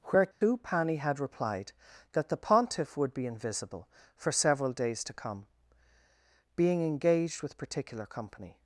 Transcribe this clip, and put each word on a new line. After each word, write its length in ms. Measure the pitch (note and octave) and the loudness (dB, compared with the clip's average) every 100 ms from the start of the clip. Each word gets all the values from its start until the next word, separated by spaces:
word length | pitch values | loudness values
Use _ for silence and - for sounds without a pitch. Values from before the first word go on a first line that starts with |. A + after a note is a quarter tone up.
| - | 4
Whereto 460 | F#3+ F#3+ _ G#3+ B3 | 2 2 _ 0 0
Pani 400 | - F3 D#3+ D#3 | -2 0 0 0
had 220 | D3 C#3 | -2 -2
replied, 540 | C#3 - A2+ G2 G2+ _ - - _ | -4 -2 -2 -2 -6 _ -20 -20 _
that 160 | D#3+ - | -2 -2
the 80 | D#3 | -4
Pontiff 600 | - G#3+ B3 - D3 - | 4 4 4 -4 -4 -2
would 160 | C#3 | -2
be 140 | C3+ B2 | -2 -6
invisible 600 | A2+ A#2 G#2 G#2 F2+ - - - | -4 -6 -6 -8 -12 -14 -20 -20
for 160 | _ E3 | _ -2
several 420 | - D#3+ C#3 C3+ | 2 4 4 0
days 300 | B2 A#2+ A2+ | 0 -2 -2
to 100 | - | -8
come; 320 | - A#2 G2+ G2+ _ _ _ _ _ _ _ _ _ _ | -8 -8 -8 -12 _ _ _ _ _ _ _ _ _ _
being 260 | - F3 F3 | 2 2 4
engaged 640 | D#3+ C#3+ E3+ E3+ E3 - | 2 2 4 4 2 -4
with 140 | C#3+ - | -10 -10
particular 500 | C#3+ - - A2+ G2+ | -6 -6 -6 -10 -8
company. 500 | - G#2+ - F#2 - | -10 -10 -12 -16 -16